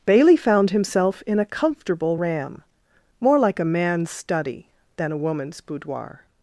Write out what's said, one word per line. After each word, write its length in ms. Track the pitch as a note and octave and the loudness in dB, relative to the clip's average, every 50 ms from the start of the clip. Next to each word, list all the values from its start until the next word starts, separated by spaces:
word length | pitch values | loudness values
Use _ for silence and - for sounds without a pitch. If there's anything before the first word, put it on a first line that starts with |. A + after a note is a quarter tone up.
| _ | _
Bailey 300 | - G3 A#3 D4 E4+ E4+ | 4 4 6 8 6 6
found 360 | - - A#3+ G#3 G3+ G3+ F#3 | 6 4 2 4 4 4 2
himself 500 | F#3 G#3+ G3 - - G3 F#3 F#3+ F#3+ - - | 2 0 -2 0 0 0 0 0 -2 -4 -6
in 120 | - G#3 G#3 | -2 -2 -2
a 60 | G#3 | -2
comfortable 720 | _ - - C#4+ D#4+ D4 _ _ - F3 E3 D#3+ E3 E3 | _ -4 -2 -2 -2 -2 _ _ -6 -4 -2 -2 -4 -2
ram, 480 | E3 F3 E3+ E3 D3+ C3+ C#3 - - _ _ _ _ _ _ _ _ _ _ _ _ | -2 -2 -4 -4 -4 -6 -8 -12 -18 _ _ _ _ _ _ _ _ _ _ _ _
more 180 | A#3 B3+ D4 - | 2 2 4 4
like 200 | B3 G3+ F#3+ - | 4 2 0 0
a 60 | E3+ | -2
man's 460 | E3 E3 E3+ F3 F3 F3 E3+ E3+ D#3+ | 0 0 0 0 0 0 -2 -4 -6
study 600 | - - - - F3 D#3+ D3+ C#3+ A#2 - - _ _ _ _ _ _ | -8 -16 -6 -4 -4 -4 -4 -6 -10 -12 -18 _ _ _ _ _ _
than 140 | - E3 D3+ | -6 -6 -4
a 60 | D#3 | -4
woman's 440 | D3+ D3 D#3+ D#3 D3 C3+ D3 - - | -4 -4 -4 -4 -4 -8 -10 -12 -18
boudoir. 640 | _ - D3 C#3+ D3 D3+ C3+ B2 A2+ - - - _ _ _ _ | _ -12 -12 -10 -8 -8 -10 -8 -10 -12 -16 -20 _ _ _ _